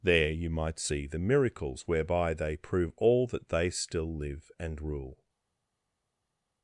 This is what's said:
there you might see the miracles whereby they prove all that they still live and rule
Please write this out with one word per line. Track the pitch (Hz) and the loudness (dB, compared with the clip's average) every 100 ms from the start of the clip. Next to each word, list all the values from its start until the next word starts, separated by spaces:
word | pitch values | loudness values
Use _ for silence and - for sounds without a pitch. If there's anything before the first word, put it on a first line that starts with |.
there | 92 85 78 | 6 6 4
you | 80 82 | 0 -2
might | 80 80 82 | 0 -2 -4
see | - 73 | -4 -4
the | 71 78 | -2 -4
miracles | 92 143 127 - 76 64 | 2 2 2 -2 -8 -6
whereby | - 80 80 87 85 | -2 0 2 2 2
they | 80 78 78 | 0 -4 -4
prove | - 92 82 - | -2 0 0 2
all | 110 123 127 | 4 4 0
that | - - | -4 -2
they | 82 87 | 0 0
still | - - 85 82 | -2 -4 -4 -4
live | 80 73 71 - - | -4 -6 -8 -14 -10
and | 85 76 | -8 -6
rule | 76 71 65 65 _ _ _ _ _ _ _ _ _ _ _ _ _ _ | -6 -6 -8 -16 _ _ _ _ _ _ _ _ _ _ _ _ _ _